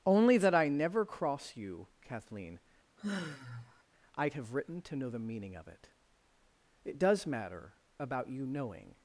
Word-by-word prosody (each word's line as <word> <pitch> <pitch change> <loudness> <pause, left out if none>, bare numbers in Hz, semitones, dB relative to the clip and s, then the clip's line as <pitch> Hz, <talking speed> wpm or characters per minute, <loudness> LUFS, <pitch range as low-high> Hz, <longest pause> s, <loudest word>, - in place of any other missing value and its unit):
Only 220 +6 +9
that 195 -5 +6
I 160 -2 +7
never 165 +10 +2
cross 145 -11 -4
you, 95 -7 -11
Kathleen, 100 -6 -12 1.5
I'd 145 0 0
have 125 -5 -9
written 165 +5 -4
to 155 - -10
know 130 -2 -4
the 120 0 -7
meaning 110 -4 -8
of 80 - -16
it." - - -21 0.9
"It - - -8
does 195 0 +4
matter 105 - -7 0.2
about 130 -3 -4
you 135 +1 -6
knowing." 130 -5 -7
135 Hz, 145 wpm, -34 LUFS, 110-165 Hz, 1.5 s, Only